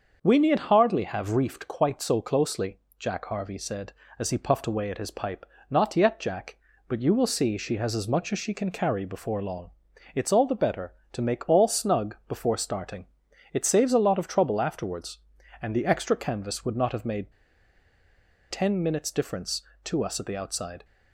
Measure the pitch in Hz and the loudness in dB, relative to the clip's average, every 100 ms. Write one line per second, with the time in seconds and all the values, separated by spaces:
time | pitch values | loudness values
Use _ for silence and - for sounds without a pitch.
0 | _ _ 165 269 311 277 - 208 233 165 | _ _ 4 6 6 2 6 6 6 2
1 | 95 104 98 117 131 - - - 147 - | -2 -4 0 2 0 -4 -14 0 0 0
2 | - 120 - 135 151 - 98 - _ _ | 0 0 2 2 2 0 -6 -6 _ _
3 | 120 92 - 107 98 98 - 101 101 _ | -6 -6 -6 -6 -6 -10 -8 -8 -10 _
4 | - - 120 120 - 120 - 107 104 95 | -20 -8 -4 -4 0 0 2 -2 -4 -6
5 | 104 - 104 92 - _ _ 143 - 165 | -8 -6 -8 -8 -14 _ _ 2 2 4
6 | 214 - 107 92 - - _ _ _ 117 | 2 2 -8 -8 -12 -20 _ _ _ 0
7 | 131 220 247 - 123 104 - 110 113 110 | 2 2 2 2 0 0 -4 -2 -2 -2
8 | 104 143 - 202 - 202 196 - 170 101 | 0 -2 -2 -6 -6 -4 -6 -2 -2 -2
9 | 95 98 - 104 98 90 90 _ _ _ | -4 -8 -4 -4 -4 -8 -12 _ _ _
10 | - 135 - 196 262 247 127 98 90 _ | -8 -6 2 4 4 2 0 -2 -10 _
11 | _ - 120 123 - 165 220 - 208 151 | _ -4 -2 -2 4 4 4 2 0 0
12 | 107 - _ - 123 110 - 101 87 95 | 0 -8 _ -2 0 0 -2 -6 -6 -12
13 | - _ _ _ _ 135 - 190 254 247 | -16 _ _ _ _ -4 4 4 6 4
14 | 202 185 175 - 160 104 123 - 104 87 | 4 2 2 2 2 2 -2 -2 -6 -6
15 | - - _ _ - - 113 110 147 175 | -10 -16 _ _ -20 -10 -2 0 2 0
16 | - 226 - 110 98 - 127 113 123 117 | 0 -2 0 -4 -6 -6 -4 0 -2 -2
17 | 113 107 98 _ _ _ _ _ _ _ | -4 -4 -6 _ _ _ _ _ _ _
18 | _ _ _ _ _ - 190 196 160 156 | _ _ _ _ _ -2 0 2 0 -2
19 | - - - 95 - - _ _ - 160 | -2 -4 -4 -8 -6 -8 _ _ -4 -2
20 | 101 - - 98 95 - 87 87 - _ | -2 -4 -6 -6 -6 -6 -8 -12 -18 _
21 | _ | _